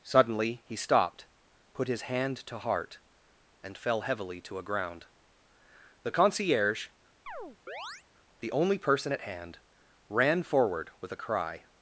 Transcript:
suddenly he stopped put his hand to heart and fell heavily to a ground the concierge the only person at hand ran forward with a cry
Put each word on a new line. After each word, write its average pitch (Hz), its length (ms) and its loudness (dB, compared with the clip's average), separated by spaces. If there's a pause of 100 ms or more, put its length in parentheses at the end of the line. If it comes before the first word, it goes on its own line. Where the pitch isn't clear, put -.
suddenly 117 600 4
he 113 100 -10
stopped 107 520 2 (460)
put 127 140 -2
his 120 160 -4
hand 127 340 -4 (100)
to 120 100 -10
heart 101 420 -4 (640)
and 98 140 -12
fell 113 240 0
heavily 104 400 -4
to 117 160 -10
a 98 60 -8
ground 90 420 -4 (1000)
the - 80 -4
concierge 156 760 2 (1500)
the 117 120 -6
only 185 260 2
person 139 360 2
at - 100 -2
hand 87 380 -10 (500)
ran 139 340 4
forward 101 480 2 (100)
with - 100 -10
a 95 60 -8
cry 85 460 -4 (180)